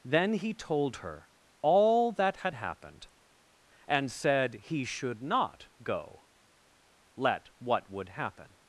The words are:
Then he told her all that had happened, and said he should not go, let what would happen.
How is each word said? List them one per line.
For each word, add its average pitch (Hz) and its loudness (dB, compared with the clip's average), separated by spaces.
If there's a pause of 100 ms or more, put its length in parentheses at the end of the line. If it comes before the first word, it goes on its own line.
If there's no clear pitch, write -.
Then 170 2
he 214 -2
told 147 -2
her 76 -12 (320)
all 220 6
that 190 0
had 180 -4
happened, 85 -10 (800)
and 139 0
said 135 2
he 135 -6
should 120 -6
not 170 -4 (160)
go, - -6 (880)
let 120 0
what 120 0
would 98 -8
happen. 101 -10 (120)